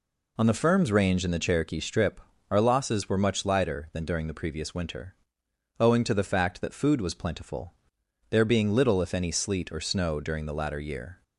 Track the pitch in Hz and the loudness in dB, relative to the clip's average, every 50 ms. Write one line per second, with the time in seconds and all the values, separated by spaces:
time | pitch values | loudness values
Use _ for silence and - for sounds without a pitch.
0 | _ _ _ _ _ _ _ - 113 113 107 - - 160 185 196 180 117 101 104 | _ _ _ _ _ _ _ 2 2 2 2 2 2 2 4 4 2 4 4 4
1 | 98 92 92 90 92 90 85 82 - - 90 82 80 - 82 78 - - - 113 | 4 4 2 2 0 0 -2 -2 0 0 0 0 0 -2 -6 -6 -6 -2 0 0
2 | 104 87 - - - _ _ _ _ _ 95 104 110 120 123 135 135 - 117 101 | 0 0 -2 -6 -20 _ _ _ _ _ 0 2 4 4 2 2 0 -2 -4 -4
3 | - - 101 95 101 98 92 - - 98 95 95 90 76 71 71 76 78 - 80 | -2 -2 -2 0 0 0 0 -2 -2 0 0 0 0 -2 -4 -8 -10 -8 -8 -6
4 | 80 76 87 80 80 80 78 - - 82 69 76 76 - - 87 85 82 - 58 | -4 -2 -4 -4 -4 -6 -6 -6 -6 -6 -6 -6 -8 -6 -6 -6 -8 -6 -8 -12
5 | 60 95 _ _ _ _ _ _ _ _ _ _ _ _ _ _ 113 117 117 120 | -12 -14 _ _ _ _ _ _ _ _ _ _ _ _ _ _ 4 4 6 4
6 | 117 - 113 98 98 - - 92 90 90 - - - 80 - - - 143 151 127 | 2 2 0 0 0 0 2 2 2 0 0 -4 -8 -8 -4 0 2 2 2 2
7 | 95 85 - _ - 85 76 - - - 69 64 - 87 _ _ _ _ _ _ | 0 -4 -4 _ -6 -6 -6 -6 -10 -8 -8 -8 -8 -10 _ _ _ _ _ _
8 | _ _ _ _ _ _ - 110 113 107 120 113 104 104 101 123 139 123 101 92 | _ _ _ _ _ _ 2 2 4 4 4 2 4 4 4 4 4 4 4 2
9 | 87 - - 92 90 85 78 - - - 101 92 82 - - 80 - - - 98 | 0 0 -2 -2 -2 -2 -2 -4 -2 -2 -2 -4 -4 -6 -8 -8 -6 -2 -2 0
10 | 90 82 78 76 71 80 78 78 76 76 76 76 76 73 73 73 76 73 71 64 | 0 0 -2 -4 -4 -4 -4 -4 -4 -4 -4 -4 -4 -4 -6 -6 -6 -6 -8 -8
11 | 62 85 92 _ _ _ _ | -8 -12 -16 _ _ _ _